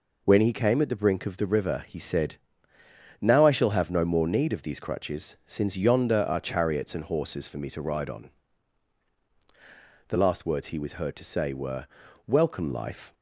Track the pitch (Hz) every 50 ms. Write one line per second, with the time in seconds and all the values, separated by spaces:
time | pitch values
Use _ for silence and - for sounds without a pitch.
0 | _ _ _ _ _ - 98 101 110 120 113 - 120 104 113 143 151 - 120 98
1 | 107 104 95 92 - 104 90 - 104 90 104 107 95 90 69 67 71 - - 82
2 | - - - 85 78 73 - _ _ _ _ _ _ _ _ _ - - - -
3 | - - - _ - 107 123 143 156 151 131 - 131 107 104 98 87 - 87 87
4 | 85 85 85 82 80 82 92 120 147 160 117 80 - 78 71 - - - 67 -
5 | - - 73 76 - - - _ _ - - - 104 101 90 95 92 117 123 127
6 | 127 113 113 107 - - 80 85 - - - 87 85 80 78 73 - - - 82
7 | 76 - 87 76 71 - - 71 69 - - 73 71 67 - 78 73 76 76 76
8 | 76 65 60 53 55 65 _ _ _ _ _ _ _ _ _ _ _ _ _ _
9 | _ _ _ _ _ _ _ _ _ _ _ _ - - - - - - _ _
10 | _ _ 113 98 98 92 87 - - 82 78 71 - - - 78 73 71 - -
11 | 82 73 - - 80 - - 87 78 71 67 65 67 65 65 65 64 _ - -
12 | - - - _ _ - 117 147 165 160 - - 85 71 62 57 53 57 - -
13 | - - _ _